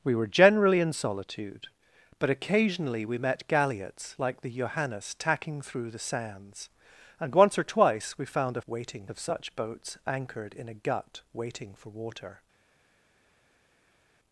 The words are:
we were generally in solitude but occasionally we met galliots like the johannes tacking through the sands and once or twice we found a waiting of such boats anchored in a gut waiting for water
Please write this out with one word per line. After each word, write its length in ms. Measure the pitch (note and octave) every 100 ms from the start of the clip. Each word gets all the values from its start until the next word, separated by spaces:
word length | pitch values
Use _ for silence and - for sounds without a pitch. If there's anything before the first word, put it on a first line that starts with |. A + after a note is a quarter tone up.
we 120 | C#3
were 120 | A#2 G#2+
generally 520 | - F#3+ G#3+ G3+ F3+
in 140 | E3
solitude 720 | D3 A2+ G2 F#2+ - G2+ - - _ _ _ _ _
but 120 | C#3
occasionally 760 | C3+ - G#3 A3 F3+ C#3+ A2+
we 120 | G#2+ A#2+
met 300 | C3 - -
galliots 680 | D3+ C#3+ G#2+ F#2 - - -
like 240 | B2+ B2+
the 80 | C3
johannes 680 | A#2+ A#2 D#3+ C#3+ G#2 - -
tacking 440 | D#3+ D#3+ E3 D3
through 300 | - C3 A#2
the 80 | A2
sands 720 | - C3 A2+ G2 G2+ G2+ - _ - - - -
and 160 | D#3
once 220 | D#3 G3+ -
or 60 |
twice 520 | - A3 F3 A2 - -
we 80 | C3+
found 300 | D3+ C3 A#2+
a 60 | -
waiting 420 | A#2 A#2 A2+ G2
of 100 | A2
such 340 | - E3+ -
boats 440 | - A2+ - - - -
anchored 480 | C3+ C3 A#2+ G#2
in 140 | - A#2
a 60 |
gut 480 | G#2+ - A#2 - - _
waiting 420 | - A#2 - G#2+ F#2+
for 120 | A2
water 520 | G#2+ A2+ - F#2+ G2 _ _ _ _ _ _ _ _ _ _ _ _ _ _ _ _ _ _ _